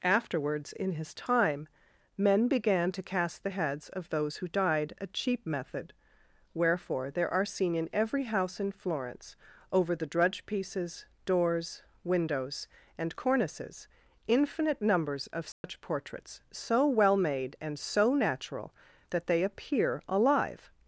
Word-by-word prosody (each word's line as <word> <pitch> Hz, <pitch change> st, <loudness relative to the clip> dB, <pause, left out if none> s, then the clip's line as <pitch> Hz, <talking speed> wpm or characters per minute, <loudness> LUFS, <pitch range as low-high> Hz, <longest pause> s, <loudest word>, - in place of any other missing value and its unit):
Afterwards, 160 Hz, -7 st, +1 dB
in 190 Hz, -1 st, -2 dB
his 155 Hz, -1 st, -7 dB
time, 180 Hz, -, +2 dB, 0.5 s
men 200 Hz, +3 st, +5 dB
began 205 Hz, -9 st, +3 dB
to 190 Hz, 0 st, -6 dB
cast 175 Hz, -2 st, -2 dB
the 195 Hz, -, -2 dB
heads 155 Hz, -6 st, -3 dB
of 180 Hz, -2 st, -8 dB
those 150 Hz, -1 st, -1 dB
who 180 Hz, -, -5 dB
died 165 Hz, -5 st, +1 dB
a 195 Hz, -, -5 dB
cheap 245 Hz, +5 st, -2 dB
method; 140 Hz, -5 st, -5 dB, 0.6 s
wherefore 165 Hz, -5 st, 0 dB
there 175 Hz, +4 st, 0 dB
are 185 Hz, +3 st, +2 dB
seen 190 Hz, -3 st, -1 dB
in 165 Hz, 0 st, -1 dB
every 220 Hz, +6 st, +1 dB
house 190 Hz, -5 st, -1 dB
in 200 Hz, 0 st, -1 dB
Florence, 155 Hz, -11 st, -6 dB, 0.4 s
over 175 Hz, -2 st, +3 dB
the 160 Hz, -1 st, -4 dB
drudge 175 Hz, +6 st, +2 dB
pieces, 190 Hz, -4 st, -5 dB, 0.2 s
doors, 170 Hz, -2 st, +1 dB, 0.2 s
windows, 155 Hz, -6 st, -1 dB, 0.3 s
and 165 Hz, 0 st, -4 dB
cornices, 260 Hz, +1 st, -1 dB, 0.4 s
infinite 290 Hz, +3 st, +2 dB
numbers 160 Hz, -10 st, +1 dB
of 165 Hz, -1 st, -5 dB
such -, -, -12 dB
portraits, -, -, -7 dB
so 245 Hz, +5 st, +2 dB
well 210 Hz, -7 st, +6 dB
made 140 Hz, -8 st, -1 dB
and 155 Hz, -1 st, -6 dB
so 210 Hz, -, +3 dB
natural 285 Hz, -, -1 dB, 0.4 s
that 175 Hz, -1 st, -2 dB
they 170 Hz, 0 st, +3 dB
appear 210 Hz, +6 st, 0 dB
alive. 235 Hz, +10 st, +2 dB
180 Hz, 140 wpm, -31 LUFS, 160-205 Hz, 0.6 s, well